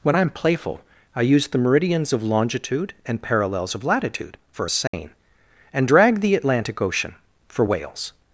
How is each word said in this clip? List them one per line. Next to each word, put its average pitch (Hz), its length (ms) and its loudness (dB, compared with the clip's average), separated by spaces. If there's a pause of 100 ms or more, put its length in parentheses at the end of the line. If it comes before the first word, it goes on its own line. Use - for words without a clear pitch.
When 190 120 2
I'm 175 160 0
playful - 520 -4 (320)
I 123 60 -2
use 139 260 4
the 135 120 -2
meridians 156 520 2
of 113 120 -2
longitude 120 720 -2 (120)
and 117 160 -4
parallels 98 540 -2
of 98 80 -8
latitude - 540 -4 (120)
for - 160 -6
a - 60 -6
seine, - 400 -6 (640)
and 131 120 0
drag 196 360 6
the 196 140 2
Atlantic 120 440 0
Ocean 90 360 -4 (320)
for - 180 2
whales! 87 480 -2 (240)